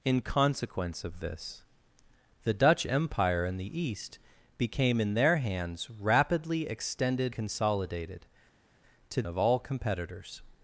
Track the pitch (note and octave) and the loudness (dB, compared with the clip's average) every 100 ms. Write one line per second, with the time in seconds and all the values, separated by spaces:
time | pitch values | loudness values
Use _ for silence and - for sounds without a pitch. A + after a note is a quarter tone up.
0 | C3+ B2+ - C#3+ C#3 C#3 - - F2+ E2 | 2 0 2 2 4 2 -4 -2 -2 -4
1 | F2 E2+ E2+ E2+ - - _ _ _ _ | -8 -6 -6 -6 -12 -16 _ _ _ _
2 | _ _ _ _ - G2+ C#3 E3+ - C3+ | _ _ _ _ -2 4 6 6 0 -2
3 | D#3+ - F#2 F2 F2+ F#2 F#2+ E3 D#3+ G2+ | 0 2 2 2 0 -2 -6 -4 -4 -4
4 | - - - _ _ - A#2 - B2+ A#2 | -10 -16 -20 _ _ -4 -2 2 2 4
5 | G#2 G#2+ C#3+ E3+ A#2+ F#2 F2 E2+ - A2 | 2 4 4 4 0 -2 -4 -6 -10 -4
6 | G2+ B2 D3 E3+ D#3+ E3 D#3 A2 - - | 4 4 4 0 0 -4 -4 -6 -8 -2
7 | B2+ C3 B2+ A#2+ G#2+ - G#2+ G#2 F#2 F2 | -2 0 -2 -4 -6 0 2 2 -2 -6
8 | E2 F2 - _ _ _ _ _ _ _ | -8 -12 -18 _ _ _ _ _ _ _
9 | _ - G2+ F2 G#2+ B2 - C3+ A#2 F2+ | _ -4 -2 2 2 2 0 -4 -2 -2
10 | F2 F#2 - - - - | -4 -10 -14 -16 -18 -20